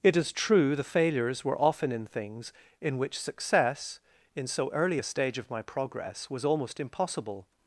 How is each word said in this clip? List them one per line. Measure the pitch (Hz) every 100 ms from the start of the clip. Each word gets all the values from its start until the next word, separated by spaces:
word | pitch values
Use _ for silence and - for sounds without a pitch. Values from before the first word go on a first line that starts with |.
It | 196 175
is | 156
true | - - 208 139
the | 143
failures | 135 170 165 143 120 127
were | 143 -
often | 147 - 139
in | 117 110
things | 120 104 113 113 - - _
in | 160 131
which | 139 -
success, | - - - 190 123 139 - - _ _ _
in | - 127
so | - 131
early | 147 180 165
a |
stage | - - 135 127
of | -
my | 113
progress, | - 139 135 - 92 92 -
was | 135
almost | 147 156 123 -
impossible. | 135 - 180 - 110 98 - _